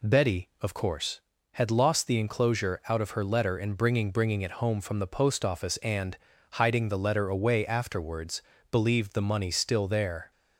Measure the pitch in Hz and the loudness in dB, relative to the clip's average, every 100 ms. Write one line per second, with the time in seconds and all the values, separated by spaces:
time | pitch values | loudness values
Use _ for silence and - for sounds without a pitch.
0 | 107 131 139 92 - _ 104 - 101 76 | 6 4 4 0 -6 _ -8 -2 -4 -2
1 | - - _ _ _ - 113 113 143 160 | -6 -8 _ _ _ -4 0 4 4 2
2 | - 117 107 - 120 113 98 90 - 113 | 0 0 0 2 2 2 -2 -4 -2 -2
3 | 107 - 98 117 101 90 104 98 117 120 | 0 -2 0 0 0 -2 -4 0 2 2
4 | 104 101 113 104 92 - 117 107 - 107 | 0 0 0 0 -2 -2 -2 -2 -2 -4
5 | 95 - 139 - 104 87 87 - 113 101 | -4 0 0 2 -2 -2 -4 -4 -2 -2
6 | 95 - _ _ _ - 117 120 110 98 | -4 -8 _ _ _ 2 2 4 0 0
7 | 101 107 98 98 113 117 107 117 120 95 | 2 2 0 2 2 2 2 -2 -2 -6
8 | 80 82 82 - _ _ _ 117 110 120 | -6 -8 -6 -10 _ _ _ 0 2 2
9 | 101 - 101 104 92 - - 113 98 107 | 0 -2 0 0 -2 -2 0 0 0 0
10 | 98 82 - _ _ | -2 -4 -12 _ _